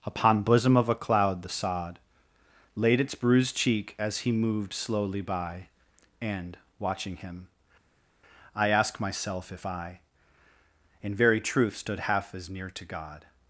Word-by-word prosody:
Upon 110 -1 +3
bosom 120 +4 +6
of 120 -1 +4
a 115 - +4
cloud 100 -5 +2
the 90 - -12
sod 85 -1 -4 0.8
Laid 115 +3 +4
its 140 0 -1
bruised 125 +1 +4
cheek 110 -5 0
as 105 -1 -2
he 120 - 0
moved 110 -3 -1
slowly 100 -3 -2
by, 90 -1 -6 0.5
And, 95 -5 -6 0.2
watching 90 -3 -4
him, 90 0 -13 1.1
I 105 0 +2
ask 110 +2 +3
myself 100 -2 -5
if 95 +1 -11
I 90 -1 -8 1.0
In 100 -1 -6
very 115 0 +6
truth 115 -6 +1
stood 100 -3 -6
half 100 -2 -1
as 90 -1 -11
near 95 0 -9
to 95 - -11
God. 80 -1 -11
100 Hz, 145 wpm, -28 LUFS, 90-110 Hz, 1.1 s, bosom